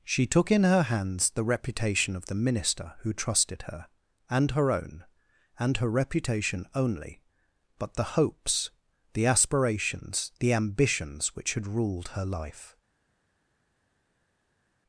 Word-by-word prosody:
She 130 - +1
took 170 - +3
in 210 -2 +6
her 185 -1 +6
hands 95 - +1
the 115 - -3
reputation 110 -5 0
of 90 - -10
the 100 - -7
Minister 115 +1 -1
who 110 -1 -4
trusted - - +1
her, - - -13 0.4
and 130 +2 +2
her 140 -1 +2
own; 85 -4 -5 0.5
and 120 +1 0
her 120 0 -1
reputation 115 - -1
only, 110 - -3 0.6
but - - -8
the - - -4
hopes, - - +1 0.4
the 110 +2 +1
aspirations, 130 -5 +2
the 120 0 +3
ambitions 100 - 0
which - - -2
had 105 -4 -6
ruled 100 -5 -3
her 95 -1 -6
life. 80 -6 -9
115 Hz, 130 wpm, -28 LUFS, 95-130 Hz, 0.6 s, in